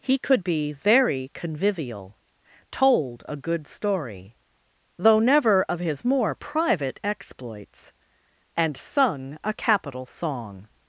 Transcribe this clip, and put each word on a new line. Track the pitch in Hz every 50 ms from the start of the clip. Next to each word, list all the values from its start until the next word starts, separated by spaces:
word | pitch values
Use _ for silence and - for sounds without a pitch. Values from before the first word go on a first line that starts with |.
| _
He | - 262
could | 262 - - 269 214 175
be | 185 165 156 151 147 147
very | 143 - 202 226 262 262 190 143 131 131 135 _
convivial; | - - 165 156 147 180 202 196 175 139 120 113 101 95 98 - _ _ _ _ _ _ _ _ _ _ _
told | - - 269 269 254 185 139 127 120 120 - -
a | 147
good | 143 - 165 170 165 147
story | - - - - 208 196 180 143 120 104 92 92 104 _ _ _ _ _ _ _ _ _ _ _ _ _
(though | - 175 220 220 214
never | 226 247 277 302 240 233 202 190 -
of | - 175 165
his | 175 170 147 - -
more | 247 269 277 226 165 131
private | _ - - - 302 339 320 208 143 143 131 - - -
exploits), | 208 208 _ - - - - 131 117 110 104 101 _ - - - - _ _ _ _ _ _ _ _ _ _ _ _ _
and | 180 165 156 143 -
sung | - - - 285 269 220 156 135 131 135 147 - -
a | 208
capital | 214 - - - 214 190 - 147 123 127 131
song. | - - - - 156 139 123 113 104 98 95 101 _ _ _ _